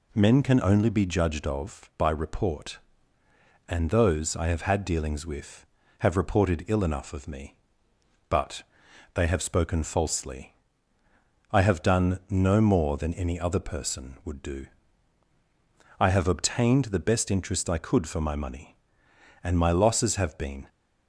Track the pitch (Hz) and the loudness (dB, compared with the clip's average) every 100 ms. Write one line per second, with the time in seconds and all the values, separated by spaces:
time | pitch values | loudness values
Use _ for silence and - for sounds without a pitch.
0 | _ 113 104 131 131 131 92 104 113 104 | _ 2 6 4 4 2 4 4 4 0
1 | 95 87 82 76 80 69 71 - - - | 0 0 0 -2 -6 -6 -8 -14 -20 -2
2 | 80 78 80 - 101 73 - - _ _ | 0 0 -6 -4 -4 -4 -12 -18 _ _
3 | _ _ _ _ _ _ - 85 82 107 | _ _ _ _ _ _ -8 -4 0 4
4 | 110 78 80 82 82 85 - 98 92 82 | 4 2 -4 -4 -2 -2 0 -2 0 -2
5 | 78 73 82 73 - - _ _ _ _ | -2 -6 -8 -12 -12 -20 _ _ _ _
6 | 104 87 85 107 92 82 - 107 87 71 | 0 0 0 2 2 0 -2 0 0 -4
7 | - 82 - 69 67 _ _ _ _ _ | -8 -14 -12 -14 -16 _ _ _ _ _
8 | _ _ _ 76 69 - - _ _ - | _ _ _ -2 -2 -12 -20 _ _ -20
9 | - - 85 90 - 92 82 82 80 87 | -8 -2 0 0 0 -2 0 -2 -2 -2
10 | 78 - 67 65 - _ _ _ _ _ | -2 -4 -8 -14 -16 _ _ _ _ _
11 | _ _ _ _ _ 107 95 87 101 92 | _ _ _ _ _ 4 4 2 2 4
12 | 90 92 _ 95 95 104 110 95 76 73 | 2 0 _ 2 4 4 4 4 2 -2
13 | 80 82 87 87 87 90 - 71 62 - | -4 -4 -4 -2 -2 -2 -4 -8 -8 -8
14 | 65 67 85 69 73 67 65 _ _ _ | -12 -14 -14 -12 -10 -10 -12 _ _ _
15 | _ _ _ _ _ _ _ _ _ - | _ _ _ _ _ _ _ _ _ 0
16 | 98 95 90 85 - - 120 135 107 95 | 2 4 2 0 -2 0 2 2 2 -2
17 | - 117 - 98 - 92 - 82 - 131 | 0 -2 0 -2 -2 -4 -2 -4 0 0
18 | 80 85 76 73 69 65 - _ _ _ | 0 -4 -4 -4 -8 -10 -18 _ _ _
19 | _ _ - _ 87 87 85 87 107 - | _ _ -20 _ -2 2 4 4 4 2
20 | 113 - 87 - 73 69 65 _ _ _ | -2 -2 -4 -4 -10 -10 -16 _ _ _